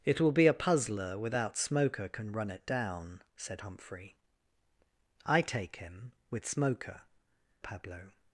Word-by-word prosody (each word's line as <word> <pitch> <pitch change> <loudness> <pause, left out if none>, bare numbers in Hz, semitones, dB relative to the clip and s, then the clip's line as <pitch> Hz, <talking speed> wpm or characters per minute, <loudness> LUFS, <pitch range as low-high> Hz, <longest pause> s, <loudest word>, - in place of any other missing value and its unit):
"It 145 -1 +2
will 160 -2 +6
be 165 +2 +8
a 155 - +8
puzzler, 105 - 0
without 115 0 -2
Smoker 140 -9 +1
can 110 +1 -9
run 110 -1 -4
it 95 0 -12
down," 90 -8 -5
said - - -9
Humphrey. 95 -1 -14 1.1
"I - - +5
take - - -5
him, 95 +9 -15 0.2
with 115 -3 -6
Smoker," 135 -5 -2 0.6
Pablo. 90 +2 -13
110 Hz, 135 wpm, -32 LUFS, 95-130 Hz, 1.1 s, be